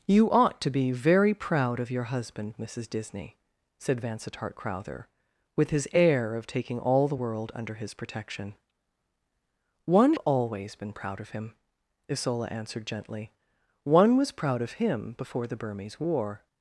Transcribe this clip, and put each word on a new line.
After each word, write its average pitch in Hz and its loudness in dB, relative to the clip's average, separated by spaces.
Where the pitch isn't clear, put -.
"You 208 6
ought 233 4
to 143 0
be 131 2
very 175 4
proud 127 0
of 120 -4
your 123 -2
husband, 113 -6
Missus 110 -8
Disney," - -8
said 127 -2
Vansittart 110 -8
Crowther, 92 -8
with 151 2
his 143 -2
air 135 4
of 113 -6
taking 123 -4
all 135 4
the 147 -2
world 113 -4
under 110 -8
his 107 -10
protection." 107 -10
One 233 6
always 113 -2
been 104 -10
proud 98 -8
of 107 -12
him," 110 -10
Isola 123 -2
answered 110 -8
gently." 107 -8
One 196 8
was 277 2
proud 127 -2
of 117 -4
him 143 -2
before 120 -6
the 127 -6
Burmese 104 -10
War." 120 -4